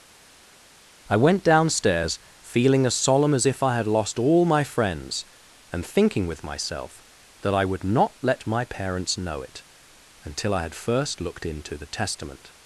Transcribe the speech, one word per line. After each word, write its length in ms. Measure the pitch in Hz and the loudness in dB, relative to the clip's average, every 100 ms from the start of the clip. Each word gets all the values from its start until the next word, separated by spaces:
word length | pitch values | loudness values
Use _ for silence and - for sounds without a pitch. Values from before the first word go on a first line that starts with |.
| - - - - - - - - - - - | -20 -20 -20 -20 -20 -20 -20 -20 -20 -20 0
I 80 | 104 | 4
went 260 | 143 190 | 6 4
downstairs 760 | 170 160 160 - 107 85 82 - - - | 6 4 4 2 2 2 -2 -6 -12 -20
feeling 440 | - 117 131 135 | -2 2 4 4
as 100 | 127 | 2
solemn 400 | - - 135 147 | 0 2 4 4
as 100 | 139 | 2
if 180 | 123 123 | 0 0
I 140 | 135 120 | 0 0
had 100 | 107 | 0
lost 320 | 110 107 - | 0 0 -2
all 260 | 123 170 | 2 4
my 180 | 175 151 | 4 2
friends, 640 | 139 - 104 78 67 - - - - - - | 0 0 -2 -2 -8 -10 -12 -20 -20 -20 -10
and 140 | 87 | -8
thinking 420 | - - 214 113 87 | -2 2 2 2 -4
with 160 | 78 | -6
myself, 600 | 80 71 - 73 65 - - - - - | -10 -10 -8 -8 -10 -16 -20 -20 -20 -6
that 140 | 101 | 0
I 100 | 98 | 0
would 180 | 95 95 | 0 -2
not 300 | 95 120 202 - | 0 2 0 0
let 260 | 127 131 - | -2 -2 -2
my 180 | 113 | -4
parents 520 | 123 - 95 92 90 - | -4 -6 -6 -4 -4 -6
know 240 | 90 73 | -6 -8
it 220 | 64 - - - - - - - | -10 -18 -20 -20 -20 -20 -20 -18
until 280 | 87 73 107 | -14 -6 -2
I 100 | 95 | -2
had 120 | 82 | -4
first 460 | - - 120 147 - | -6 -2 -2 -2 -6
looked 240 | 82 - | -8 -8
into 320 | 85 76 - 73 | -10 -10 -10 -12
the 100 | - | -12
Testament. 640 | - 101 - 73 65 - - | -6 -6 -6 -12 -16 -20 -20